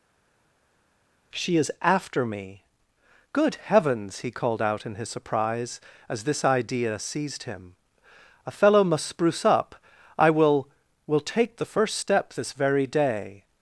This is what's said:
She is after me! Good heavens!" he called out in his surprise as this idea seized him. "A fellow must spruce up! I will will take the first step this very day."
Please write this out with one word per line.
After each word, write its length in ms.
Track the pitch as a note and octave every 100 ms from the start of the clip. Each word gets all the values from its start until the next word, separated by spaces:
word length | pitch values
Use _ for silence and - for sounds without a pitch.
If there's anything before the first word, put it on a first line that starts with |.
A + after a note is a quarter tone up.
| _ _ _ _ _ _ _ _ _ _ _ _ _
She 240 | - - E3
is 160 | C#3+ -
after 460 | E3+ F#3+ - D3+ A#2+
me! 360 | G2+ F#2+ F#2+ _ _ _ _ _ _ _
Good 240 | C4+ D4+ -
heavens!" 640 | - G3+ D#3 A#2 G2+ -
he 120 | B2+
called 300 | - B2+ A2
out 240 | G#2+ G#2+
in 120 | B2 G#2
his 120 | A2
surprise 720 | B2 - A#2 A2 A#2 A#2+ - - - -
as 140 | A#2+
this 200 | A#2 D3
idea 560 | C#3+ C3 A2 B2+ A#2 G#2+
seized 440 | - D3+ D3 -
him. 320 | - F#2+ F2+ _ _ _ _ - - _ -
"A 60 |
fellow 320 | - G3+ G#3
must 220 | F#3+ D3+ -
spruce 400 | - E3+ D#3 A3
up! 300 | A#2+ - - _ _ - -
I 120 | D#3
will 380 | D#3 D#3 D3 B2+ _ _ _ -
will 160 | D3
take 340 | - A3 A#3 -
the 80 |
first 380 | - G3 G#3+ -
step 340 | - G3 -
this 220 | - A#2+
very 320 | C#3 C#3 C#3 C3
day." 580 | D#3 C#3+ G#2+ G2 G2 _ _